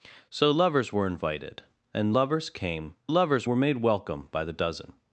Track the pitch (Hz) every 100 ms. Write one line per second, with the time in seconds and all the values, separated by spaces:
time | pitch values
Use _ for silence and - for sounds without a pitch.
0 | - - _ - 147 147 180 143 113 104
1 | 95 85 80 76 71 - _ _ _ 110
2 | 107 120 135 156 156 - 90 80 78 -
3 | - 165 170 135 120 123 143 131 113 101
4 | - 73 71 78 80 80 85 78 80 _
5 | _